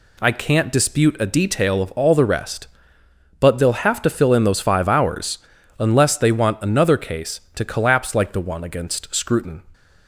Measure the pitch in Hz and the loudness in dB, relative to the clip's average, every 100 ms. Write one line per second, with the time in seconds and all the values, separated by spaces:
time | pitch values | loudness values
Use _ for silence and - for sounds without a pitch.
0 | _ - 117 120 - 151 135 131 - 143 | _ -2 -2 -2 0 0 2 -2 -2 2
1 | 151 - 101 - 98 - 98 95 95 - | 0 2 -2 0 -2 0 0 0 -2 0
2 | 143 151 117 85 - - - _ _ _ | 2 4 2 0 -4 -14 -16 _ _ _
3 | _ _ _ _ 139 127 131 117 202 233 | _ _ _ _ 2 4 0 2 -2 0
4 | 160 - 131 120 104 95 - 95 92 135 | -4 0 2 4 2 0 0 0 2 0
5 | 110 - - - _ _ _ - 110 120 | 0 -4 -10 -10 _ _ _ -4 2 4
6 | 147 - 117 113 110 107 101 117 170 147 | 2 2 2 2 0 0 -2 2 2 2
7 | - 80 80 - _ - 110 - 117 127 | -2 -10 -10 -14 _ -10 -6 -2 0 0
8 | - 110 98 101 90 82 85 87 85 - | 0 -2 -2 -4 -6 -8 -8 -10 -8 -10
9 | - - - 117 85 82 - - _ _ | -8 -8 -2 -2 -2 -16 -18 -20 _ _